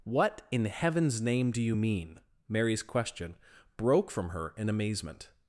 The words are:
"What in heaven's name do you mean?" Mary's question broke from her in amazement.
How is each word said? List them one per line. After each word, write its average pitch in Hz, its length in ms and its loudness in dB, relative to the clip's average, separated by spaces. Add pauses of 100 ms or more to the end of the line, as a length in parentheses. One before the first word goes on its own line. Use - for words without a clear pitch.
"What 151 500 0
in 117 140 2
heaven's 160 540 0
name 123 300 2
do 117 100 -2
you 113 140 2
mean?" 104 480 -2 (300)
Mary's 110 340 0
question 87 540 -4 (400)
broke 135 340 4
from 90 200 -4
her 82 260 -6
in 107 120 -2
amazement. 107 600 -4 (180)